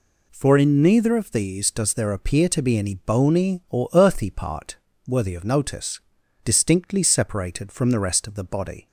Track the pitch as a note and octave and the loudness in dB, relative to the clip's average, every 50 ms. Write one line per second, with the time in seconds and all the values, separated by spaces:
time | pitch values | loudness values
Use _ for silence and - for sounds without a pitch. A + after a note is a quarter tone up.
0 | _ _ _ _ _ _ - - - C3+ C#3 C#3+ C#3+ D3 C#3+ C#3+ D3 F3 G#3+ A#3 | _ _ _ _ _ _ -14 -2 2 4 4 6 6 4 4 4 4 4 4 4
1 | G#3 A3+ A#3 A3+ G3+ - - A#2 G2+ F#2+ F#2+ G2 G2+ - _ - A2 - - - | 2 2 -2 -2 -4 -4 -4 -4 -4 -4 -6 -4 -6 -4 _ -2 -4 -4 -2 -2
2 | A2 G#2 G2+ F#2+ _ - C#3+ D3 E3+ F3+ - D#3+ C3 B2+ A#2 G#2+ G2+ G2+ G2 F#2+ | -2 -2 -4 -2 _ 0 2 2 2 2 0 -2 0 0 0 0 -2 -4 -6 -8
3 | _ - A2 B2 C3+ D3 E3 F3 F#3 F#3+ F#3+ F3 _ _ - A#2+ B2 - - E3+ | _ -2 0 2 4 4 4 2 2 0 -4 -6 _ _ -4 -4 -4 2 4 6
4 | G3 F#3+ - - A2 F#2+ - - - D2 D#2 D2 - - - _ _ _ _ _ | 6 6 4 0 -4 -6 -6 -8 -8 -8 -8 -10 -12 -16 -20 _ _ _ _ _
5 | _ - B2 B2+ A2 G2 F2+ E2+ F2+ G#2+ C3 D3 C3+ - - G2 - - - - | _ -4 -2 -2 -2 -2 -6 -6 -4 -2 -2 -2 -2 -4 -8 -10 -10 -12 -12 -12
6 | _ _ _ _ _ _ _ _ _ A#2+ A2 - - - D#3+ F3+ F3 _ - G3 | _ _ _ _ _ _ _ _ _ 0 0 0 4 4 2 2 2 _ -4 -2
7 | E3+ - - - - - - G#2 F#2 F2+ - - G2+ G2+ - - B2+ B2 B2 A2 | 0 0 0 0 0 -2 -4 -8 -8 -8 -10 -12 -14 -14 -6 -2 0 0 0 0
8 | G2 F#2 - - - - G2 G#2 F#2+ - - G2 F#2 D#2+ D2 - _ _ | -2 -2 -2 -4 -4 -6 -12 -12 -10 -8 -8 -8 -8 -8 -12 -16 _ _